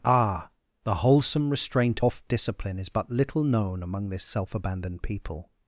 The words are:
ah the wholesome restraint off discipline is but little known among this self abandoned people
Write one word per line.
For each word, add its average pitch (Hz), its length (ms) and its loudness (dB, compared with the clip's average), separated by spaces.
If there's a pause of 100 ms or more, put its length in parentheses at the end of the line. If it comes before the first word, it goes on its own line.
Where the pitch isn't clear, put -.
ah 113 460 2 (340)
the 104 120 0
wholesome 143 560 4
restraint 123 520 2
off - 280 0
discipline - 500 -2
is 92 100 -8
but - 220 -4
little 135 320 0
known 101 400 0
among 98 280 -6
this 92 120 -2
self - 320 -2
abandoned 92 480 -4
people 87 480 -8 (160)